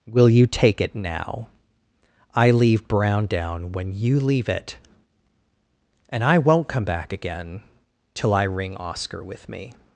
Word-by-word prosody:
"Will 120 +1 +6
you 120 +2 +7
take 115 -2 +2
it - - -4
now? 90 -6 -8 0.9
I 120 +1 +5
leave 115 -2 +3
Browndown 100 -5 -2
when 95 +1 -7
you 120 +7 +1
leave 135 -4 -1
it; - - -5 1.3
and 120 -1 -4
I 165 +7 +5
won't 160 -1 +4
come 125 -6 -3
back 85 -1 -5
again 90 0 -9 0.5
till 105 - -1
I 100 0 +2
ring 95 0 -5
Oscar 90 -1 -9
with - - -15
me. - - -13
105 Hz, 145 wpm, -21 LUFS, 95-120 Hz, 1.3 s, you